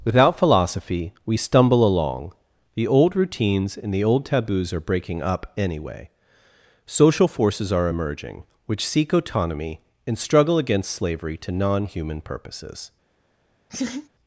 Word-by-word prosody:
Without 130 +8 +5
philosophy 90 - +1
we 110 0 0
stumble 125 -1 +5
along. 80 -10 -1 0.4
The 115 - -2
old 155 +8 +4
routines 100 - -1
and 105 -3 -7
the 100 +2 -1
old 125 +6 +2
taboos 100 -10 -2
are 85 - -4
breaking 85 0 -4
up 95 0 -4
anyway, 85 -7 -6 0.8
social 160 +5 +5
forces 105 - -1
are 90 -1 +1
emerging 85 -4 -6 0.2
which 110 0 -3
seek 155 +1 0
autonomy 80 - -2 0.2
and 115 -2 -4
struggle 155 +2 +4
against 100 -10 -1
slavery 80 -3 -5
to - - -10
non 100 +2 -1
human 80 -5 -8
purposes. - - -12
100 Hz, 130 wpm, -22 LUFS, 85-125 Hz, 0.8 s, Without